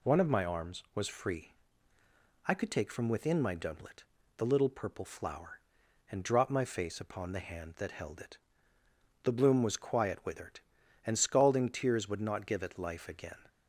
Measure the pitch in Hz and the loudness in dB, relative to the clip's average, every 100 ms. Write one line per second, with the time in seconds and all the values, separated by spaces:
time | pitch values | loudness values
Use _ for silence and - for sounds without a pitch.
0 | 127 151 170 117 87 85 85 90 _ - | 4 4 4 2 2 -2 -4 -10 _ -6
1 | 101 - 104 82 - _ _ _ _ _ | -4 -4 -6 -6 -10 _ _ _ _ _
2 | _ _ _ _ - 185 214 - 104 - | _ _ _ _ -2 0 0 -2 -2 -2
3 | 117 110 156 170 117 87 82 78 - - | -2 0 0 0 0 -2 -6 -8 -14 -20
4 | _ _ _ - 117 139 135 - 101 - | _ _ _ -4 2 4 2 0 -10 -8
5 | 95 - 82 76 82 - _ _ _ _ | -12 -8 -8 -8 -14 -18 _ _ _ _
6 | _ 98 92 120 131 139 127 - 85 - | _ -8 2 4 4 0 -2 -4 -4 -6
7 | - 98 90 92 - 85 80 85 95 - | -12 -8 -6 -6 -8 -12 -12 -8 -8 -8
8 | 78 76 - - _ _ _ _ _ _ | -12 -12 -16 -20 _ _ _ _ _ _
9 | _ _ - 120 135 131 113 - - 120 | _ _ 0 6 6 8 4 0 -2 2
10 | 101 85 - - 85 - _ _ _ _ | 2 0 -6 -8 -14 -18 _ _ _ _
11 | - 113 - 135 139 131 123 - 131 117 | -4 0 4 6 6 6 0 0 2 2
12 | 101 104 107 104 98 101 90 - 87 85 | 0 -4 -2 -4 -4 -4 -4 -6 -8 -8
13 | - 82 85 - - _ | -12 -14 -14 -16 -20 _